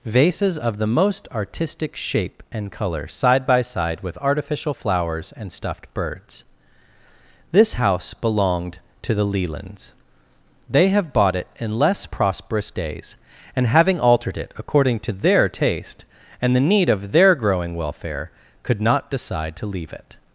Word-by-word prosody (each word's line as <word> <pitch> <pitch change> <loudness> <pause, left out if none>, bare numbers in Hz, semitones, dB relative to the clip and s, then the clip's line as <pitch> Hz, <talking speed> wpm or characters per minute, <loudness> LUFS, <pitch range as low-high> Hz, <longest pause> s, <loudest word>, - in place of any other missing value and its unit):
Vases 165 - +3
of 115 -7 -3
the 110 - 0
most 190 - +1
artistic 150 +7 -4
shape - - -2
and 105 -2 -6
colour 85 -7 -4
side 130 - +3
by 125 -1 +5
side 90 -10 -3
with 90 -2 -7
artificial 150 - -1
flowers 85 -8 -2
and - - -9
stuffed - - -6
birds. - - -6 1.1
This 215 +6 +6
house 95 -7 0
belonged 90 -6 -1 0.2
to - - 0
the 105 -1 0
Lelands. 95 0 -5 0.7
They 180 - +5
have 195 -6 +1
bought 100 -5 +4
it 90 - -4
in 110 -1 -4
less 155 +10 +2
prosperous 100 +2 -1
days, 80 -4 -6 0.4
and 125 -1 +2
having 165 +8 +5
altered 120 -2 +3
it - - -7
according 130 -6 +1
to 115 - -3
their 95 -1 +3
taste - - -2 0.4
and 125 0 +2
the 125 - +4
need 185 +5 +4
of 100 -1 0
their 185 - +7
growing 95 - -1
welfare 80 -3 -6 0.3
could 115 -4 -1
not 120 +7 +1
decide 80 - -3
to - - -7
leave 90 -6 -7
it. - - -16
110 Hz, 155 wpm, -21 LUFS, 95-140 Hz, 1.1 s, their